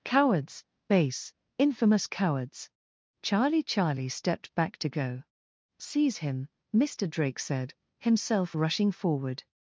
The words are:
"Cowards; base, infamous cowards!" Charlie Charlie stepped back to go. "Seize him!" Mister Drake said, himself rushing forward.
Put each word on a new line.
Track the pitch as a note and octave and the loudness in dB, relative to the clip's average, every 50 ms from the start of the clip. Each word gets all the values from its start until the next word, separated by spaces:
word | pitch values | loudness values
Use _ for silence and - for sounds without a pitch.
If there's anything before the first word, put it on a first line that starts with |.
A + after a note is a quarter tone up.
| _ | _
"Cowards; | - A#3+ C4+ C#4+ C4+ G3+ D#3 C#3 - - - _ _ _ _ _ | 2 2 4 4 4 2 0 0 -4 -14 -20 _ _ _ _ _
base, | _ G3+ F#3 D#3+ C3 B2 - - - _ _ _ _ _ | _ 4 4 4 2 -2 -6 -12 -16 _ _ _ _ _
infamous | - C#4 D4 B3 - A#3 G#3 G#3+ G3 - | 2 2 2 2 2 4 4 4 4 2
cowards!" | - - - G3 E3+ C#3+ C3+ B2+ C#3 - - - - _ _ _ _ _ _ _ _ _ _ | -4 -4 -2 0 0 0 -2 -4 -6 -10 -18 -20 -20 _ _ _ _ _ _ _ _ _ _
Charlie | - - G3+ G3+ B3 D4 D#4+ D#4+ - | -4 -2 0 2 2 2 2 0 -2
Charlie | - - G#3+ F3+ D#3+ C#3 C3 C3 C3 | 0 0 0 2 2 0 -2 -4 -6
stepped | - - - F3+ E3+ - - - _ | -6 -4 -2 -2 -2 -2 -6 -6 _
back | - E3 - - | -2 -2 -2 -4
to | _ - D3 | _ -6 -4
go. | - D#3 C3+ B2+ B2 B2+ - _ _ _ _ _ _ _ _ _ _ | -2 -2 -4 -4 -6 -8 -12 _ _ _ _ _ _ _ _ _ _
"Seize | _ - - - D4 D4+ C#4 G#3+ | _ -18 -6 -2 0 0 0 0
him!" | - D#3+ C#3+ C3 C3 C3+ - _ _ _ _ - | -2 -4 -4 -4 -4 -6 -10 _ _ _ _ 2
Mister | G#3+ C#4+ - - - G#3 | 2 2 2 -2 -4 -6
Drake | D#3+ - - D3+ C3+ - - | -4 -2 -2 -2 -2 -2 -6
said, | - - C#3+ C3 B2+ C3 - _ _ _ _ _ | -4 -4 -2 -4 -4 -6 -10 _ _ _ _ _
himself | - A#3 A3+ G#3+ - - A#3 G3 F3+ E3+ - | 0 2 2 2 2 0 0 0 0 -2 -2
rushing | D#3 D#3 D#3+ - - G#3 G#3 | -2 0 0 0 2 0 0
forward. | F#3 - - F3 D3+ C#3 C3+ C3 C3 - _ _ _ _ _ | 0 0 0 0 0 0 -2 -4 -6 -6 _ _ _ _ _